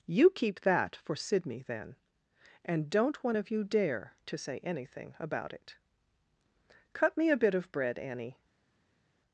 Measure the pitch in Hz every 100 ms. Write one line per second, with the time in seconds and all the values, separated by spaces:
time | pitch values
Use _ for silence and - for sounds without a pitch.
0 | - 175 359 - 220 185 196 170 92 -
1 | - 156 - 190 143 117 131 113 85 -
2 | _ _ _ _ - - - 165 147 208
3 | 254 294 247 220 202 214 202 214 180 113
4 | - _ - 156 - 127 - 165 127 143
5 | - 131 160 135 - - - - _ _
6 | _ _ _ _ _ _ _ - _ -
7 | 320 - 320 277 220 185 - 147 127 120
8 | 135 123 117 135 _ _ _ _ _ _
9 | _ _ _